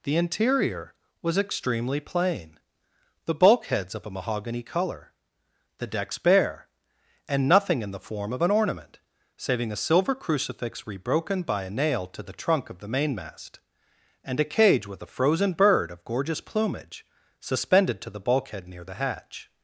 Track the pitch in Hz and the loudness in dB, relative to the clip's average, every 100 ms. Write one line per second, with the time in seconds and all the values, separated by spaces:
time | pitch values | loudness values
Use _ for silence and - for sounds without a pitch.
0 | - 156 170 - 233 269 151 87 82 _ | 0 0 0 0 0 2 0 -4 -10 _
1 | _ _ 165 170 202 - 127 113 123 143 | _ _ -2 -2 -2 -4 -2 -2 -2 -4
2 | 147 175 180 131 80 78 _ _ _ _ | -4 -2 -2 -2 -10 -20 _ _ _ _
3 | _ _ - 151 185 233 - 113 90 107 | _ _ -6 6 8 8 2 -2 -2 -8
4 | 104 95 98 104 110 120 117 170 185 78 | -8 -6 -4 -4 -4 -8 -4 -4 -4 -6
5 | - _ _ _ _ _ _ _ 113 104 | -14 _ _ _ _ _ _ _ -4 -4
6 | 101 - 170 190 110 76 - _ _ _ | -4 0 4 4 4 -6 -18 _ _ _
7 | _ _ - 139 135 202 - 139 104 98 | _ _ -4 0 4 4 4 -2 -2 -6
8 | - 104 104 127 175 208 208 90 - - | -6 -4 -4 -2 2 2 0 -2 -10 -20
9 | _ _ _ _ - 120 117 104 - 165 | _ _ _ _ -2 -2 -2 -4 2 4
10 | 190 262 - 151 - 123 117 - - 98 | 4 -2 -2 -2 -2 -6 -8 -6 -10 -8
11 | 123 151 165 190 165 101 95 107 156 117 | 0 -2 0 -4 -2 -4 -2 -2 0 0
12 | 92 - 95 - - 156 - 85 104 127 | -4 -10 -12 -8 0 0 -2 -12 -6 -2
13 | 151 107 80 - - - _ _ _ _ | -2 -4 -8 -12 -18 -20 _ _ _ _
14 | _ _ - 127 151 - 220 127 101 95 | _ _ -4 -2 0 4 6 6 0 -12
15 | - - 131 165 196 170 202 147 82 87 | -12 0 2 2 0 4 4 4 0 -8
16 | - 120 143 156 - 214 220 104 - - | -6 -4 -2 -6 -4 -2 -2 -4 -10 -18
17 | _ _ _ _ - 127 - 185 175 101 | _ _ _ _ -4 -4 4 4 4 -2
18 | - 98 120 127 - 101 87 90 87 95 | -8 -4 0 0 0 -12 -10 -12 -12 -6
19 | 135 101 _ - - _ | -6 -6 _ -18 -18 _